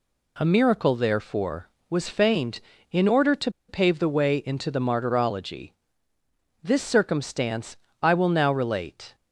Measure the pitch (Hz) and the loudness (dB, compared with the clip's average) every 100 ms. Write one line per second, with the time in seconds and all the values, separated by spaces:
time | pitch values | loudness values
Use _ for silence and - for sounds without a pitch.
0 | _ _ _ - 156 202 254 214 151 120 | _ _ _ -4 2 4 4 2 0 2
1 | 117 107 - 107 92 80 - _ _ 175 | 0 0 -2 -4 -4 -6 -12 _ _ -6
2 | - - 214 214 120 - - _ _ 175 | -4 0 2 2 -4 -8 -18 _ _ 0
3 | 196 247 285 285 254 - _ - 185 156 | 4 4 2 0 -4 -8 _ 0 0 2
4 | 165 147 143 143 139 135 160 135 123 120 | 0 2 0 0 -2 -6 -4 -2 -2 -2
5 | 120 123 120 101 - 69 65 _ _ _ | 0 0 0 -2 -10 -14 -16 _ _ _
6 | _ _ _ _ _ _ 160 277 - 220 | _ _ _ _ _ _ -2 -2 2 0
7 | - 156 - - 120 113 - - _ _ | 2 -2 -4 -4 -4 -4 -10 -18 _ _
8 | 160 175 180 165 143 135 117 104 85 - | 0 2 2 2 2 0 -2 -4 -6 -14
9 | - _ _ | -20 _ _